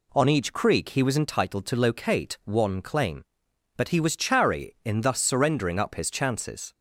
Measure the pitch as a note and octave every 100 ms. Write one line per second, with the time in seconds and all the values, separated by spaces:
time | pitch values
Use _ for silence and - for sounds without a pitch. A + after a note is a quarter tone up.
0 | _ C#3 C3 D3 - - A#3 C3 - C3+
1 | C3 C#3+ D3+ - F#2+ G2+ - B2 A#2+ -
2 | - D#3 - - - G#2+ G#2 F#2+ - D3+
3 | A2 C#2+ - _ _ _ _ - B2 E3+
4 | D#3 - - C4 D#3+ D2+ C#2 _ A2+ G#2+
5 | B2 B2+ - B2+ D3 D3+ F#2 F2+ - -
6 | D#2+ - C#3 G#2 - - - _